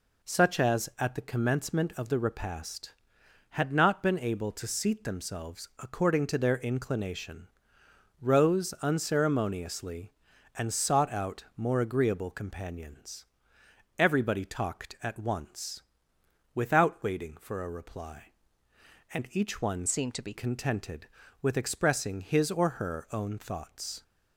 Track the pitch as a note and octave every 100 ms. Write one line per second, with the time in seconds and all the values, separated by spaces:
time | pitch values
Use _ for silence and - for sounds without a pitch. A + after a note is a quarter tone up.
0 | _ _ - - F3 - B2 A#2 - -
1 | B2+ - - A#2+ A#2 C#3+ - E3 E3 -
2 | A#2 C3+ A#2 - G2+ E2 D#2 - - _
3 | _ _ _ - _ - C#3 C#3+ F3 G3
4 | F#3+ F#3 A#2+ A2 G#2+ - A2+ - - G#3+
5 | - F2+ - F#2 E2 F2 - - - -
6 | F3+ D#3+ C#3+ C#3 B2 B2+ B2 B2+ - B2
7 | G2 F2 - E2 F2 _ _ _ _ _
8 | _ _ B2 C3+ D#3 F#3 F3+ - C#3+ D#3+
9 | - D3+ D3+ C#3 G#2 F#2 E2+ - F#2 E2+
10 | G2 _ _ _ _ - A#2 - - C#3
11 | D3 G#2 G2 - - - A#2 B2+ A2+ B2+
12 | B2 F#2 F#2 - G2 - F#2 F2 D#2 C#2
13 | - - - _ _ _ - _ _ -
14 | F3 D3 A2+ G2+ F#2 - F#2+ - - -
15 | A#2 A2 G#2+ F#2+ D2 - - - _ _
16 | _ _ _ _ _ B2 A#2+ D#3 E3+ -
17 | G#2 F#2 D#2+ D#2 - G2+ F2+ E2+ - F#2
18 | D#2+ D2 - _ _ _ _ _ - -
19 | _ D#3+ - F#3 G#3 - A2 F#2 F2+ -
20 | B2+ - G2+ G#2 A#2+ B2+ C#3+ G#2+ - D2+
21 | - - - _ C3+ C3+ B2+ - D#3+ C3+
22 | G#2 F#2+ F#2 D3+ D3+ E3+ E3+ B2+ F#2 D#2+
23 | - A2 G2+ G#2 - E2+ D2+ - - -
24 | _ _ _